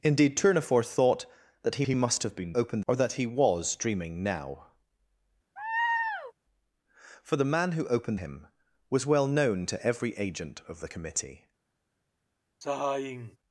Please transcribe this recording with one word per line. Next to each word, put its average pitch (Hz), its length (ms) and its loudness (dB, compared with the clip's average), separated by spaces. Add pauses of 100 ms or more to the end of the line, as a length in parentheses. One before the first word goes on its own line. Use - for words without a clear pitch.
Indeed, 143 320 6
Tournefort 151 520 4
thought - 380 4 (360)
that - 140 0
he 139 100 0
he 131 100 2
must 123 300 2
have 110 120 -4
been 87 180 -6
opened, 120 340 0
or 127 100 2
that 127 160 2
he 127 140 -2
was 113 500 0
dreaming 90 460 -4
now. 71 440 -4 (2500)
For - 160 -4
the 139 120 0
man 170 220 0
who 160 160 -2
opened 120 300 0
him 73 320 -10 (420)
was 131 160 0
well 143 220 4
known 131 400 2
to - 160 -6
every 120 340 0
agent 90 500 -6
of 82 140 -12
the - 80 -10
Committee. 76 600 -8 (2000)